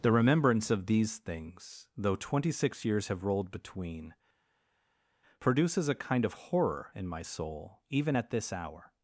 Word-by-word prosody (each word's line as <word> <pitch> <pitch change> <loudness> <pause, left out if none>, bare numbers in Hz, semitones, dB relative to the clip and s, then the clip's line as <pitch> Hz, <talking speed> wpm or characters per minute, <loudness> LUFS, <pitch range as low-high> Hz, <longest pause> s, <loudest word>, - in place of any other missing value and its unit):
The 120 - +5
remembrance 115 -1 +6
of 95 -5 +1
these 110 0 +2
things, 85 -3 -11
though 100 -1 +1
twenty 145 - 0
six 145 -1 -1
years 105 -2 0
have 95 -2 -3
rolled 100 -2 0
between, 80 -5 -10 1.2
produces 160 +5 +3
a 140 - +3
kind 125 -2 0
of 110 - -4
horror 175 0 +1
in 95 -2 -7
my 80 -2 -7
soul 80 -2 -8
even 145 0 +2
at 120 - -1
this 115 -2 -2
hour. 85 -5 -9
110 Hz, 160 wpm, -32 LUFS, 90-130 Hz, 1.2 s, remembrance